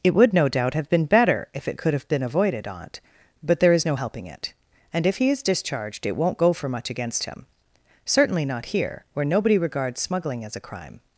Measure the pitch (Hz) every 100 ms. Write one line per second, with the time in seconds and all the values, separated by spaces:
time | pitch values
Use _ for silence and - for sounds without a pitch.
0 | 185 175 233 185 143 131 127 151 143 170
1 | 151 220 226 110 - 131 - 131 160 143
2 | - 147 127 147 208 123 101 90 82 -
3 | _ _ _ _ 151 170 180 170 160 135
4 | 123 120 90 - - _ _ _ _ 165
5 | 170 - 262 277 - 185 - 127 107 -
6 | 101 95 170 - 170 170 139 123 - 120
7 | 120 - - - - _ _ _ _ _
8 | - - 269 180 139 120 - 202 - -
9 | _ - 143 180 214 202 165 147 131 123
10 | - 180 160 120 107 - - 98 73 -
11 | _